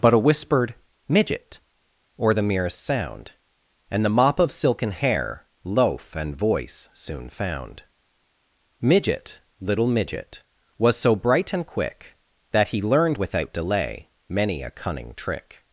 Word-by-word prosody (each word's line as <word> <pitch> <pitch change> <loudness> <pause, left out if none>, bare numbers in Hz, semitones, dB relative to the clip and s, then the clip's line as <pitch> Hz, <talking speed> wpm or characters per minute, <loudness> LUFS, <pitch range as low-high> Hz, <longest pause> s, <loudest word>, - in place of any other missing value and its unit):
But 120 -1 +8
a - - +7
whispered 145 -3 +3 0.3
"Midget," 215 - +1 0.6
Or 110 -1 +4
the 110 - 0
merest 95 -3 0
sound, - - -2 0.6
And 100 +2 +1
the 105 0 +2
mop 135 +7 +5
of 175 - +4
silken 125 -9 +1
hair 90 - -1 0.2
Loaf - - 0
and 75 -2 -5
voice 110 +10 -1
soon 60 0 -7
found. - - -7 1.0
Midget, - - +2 0.2
little 105 +4 0
Midget, 115 -5 -2 0.4
Was 120 +1 +5
so 115 -3 +5
bright 125 - +2
and 175 -3 -2
quick - - -6 0.3
That 105 -1 +4
he 110 - -2
learned 145 +8 +3
without 95 -3 -3
delay 95 +5 -3 0.2
Many 95 -6 -1
a - - -9
cunning - - -8
trick. - - -8
110 Hz, 135 wpm, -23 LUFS, 100-135 Hz, 1.0 s, But